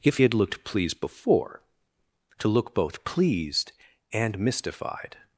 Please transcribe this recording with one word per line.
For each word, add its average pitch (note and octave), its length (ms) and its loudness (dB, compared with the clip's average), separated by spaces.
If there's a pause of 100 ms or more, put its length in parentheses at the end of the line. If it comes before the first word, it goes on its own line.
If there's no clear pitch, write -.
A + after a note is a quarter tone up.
If D3 180 4
had B2 120 6
looked G#2+ 300 0
pleased F2 380 -2
before, - 600 0 (760)
to - 80 -2
look A2+ 260 0
both E2+ 300 -2
pleased G2 680 -2 (400)
and G#2+ 260 -2
mystified. - 800 -6 (180)